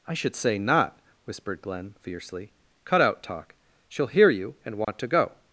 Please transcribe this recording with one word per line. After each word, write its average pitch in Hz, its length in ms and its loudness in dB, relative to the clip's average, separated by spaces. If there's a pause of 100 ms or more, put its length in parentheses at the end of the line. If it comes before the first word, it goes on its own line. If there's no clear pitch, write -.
"I 165 60 -6
should 156 220 -4
say 110 220 0
not!" 110 420 0 (260)
whispered 98 360 -10
Glenn, 95 400 -10
fiercely. 90 520 -12 (320)
"Cut 185 160 4
out 120 220 2
talk. 82 320 -12 (340)
She'll 143 180 -4
hear 185 240 8
you 98 240 -4 (100)
and 113 120 -8
want 107 220 -4
to 127 80 -6
go." 151 260 2 (200)